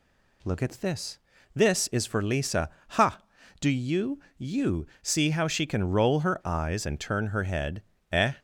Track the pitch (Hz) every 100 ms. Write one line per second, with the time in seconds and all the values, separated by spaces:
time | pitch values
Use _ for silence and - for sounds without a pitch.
0 | _ _ _ _ - 90 - - 190 135
1 | - - _ _ _ 135 214 185 - 120
2 | - 110 101 135 135 95 78 - - -
3 | 208 - _ _ - - 143 131 123 170
4 | 233 277 - _ 127 233 240 85 76 -
5 | - - 151 156 160 - 151 120 92 101
6 | 117 151 170 185 90 82 78 98 80 73
7 | - 104 107 101 98 85 71 92 _ _
8 | _ 87 113 -